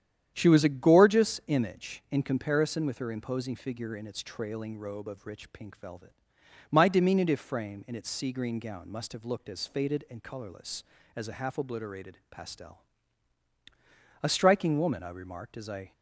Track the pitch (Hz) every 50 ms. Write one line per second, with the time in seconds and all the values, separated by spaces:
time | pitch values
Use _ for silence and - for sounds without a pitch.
0 | _ _ _ _ _ _ _ - - 175 160 151 151 151 139 127 - 160 165 180
1 | 202 214 196 226 220 - - - _ - 151 135 113 92 87 - - - - -
2 | _ _ 147 139 139 - 135 127 - 151 147 151 156 151 - 165 160 143 120 -
3 | 131 117 113 107 - - 127 131 123 131 117 - - 139 123 113 117 110 110 104
4 | 107 107 98 - - - - - 117 107 110 113 110 110 110 107 104 101 101 104
5 | 104 107 101 98 - 107 107 - - - - - 113 101 - _ - 92 90 87
6 | 90 - _ _ _ _ _ _ _ - - - - _ - 151 170 202 180 190
7 | 180 185 190 190 185 165 147 - - - 139 120 107 101 101 101 101 - 120 110
8 | - - - - 135 131 127 131 127 120 117 113 110 110 101 90 85 90 98 113
9 | 113 - - 113 107 120 123 - _ - 95 - - - - 139 139 139 147 143
10 | - _ 127 107 - - - 131 117 95 - - - - - - - _ _ _
11 | _ _ _ 123 107 110 104 - 131 131 - - 139 127 120 113 110 104 98 95
12 | 95 95 87 _ _ _ - - 82 - - - 87 82 90 _ _ _ _ _
13 | _ _ _ _ _ _ _ _ _ _ _ _ _ - _ _ _ _ _ _
14 | _ _ _ _ - 151 - - - 185 202 - - 165 151 147 170 175 120 82
15 | 87 87 87 92 92 90 90 87 107 - - 120 107 104 101 98 95 - _ _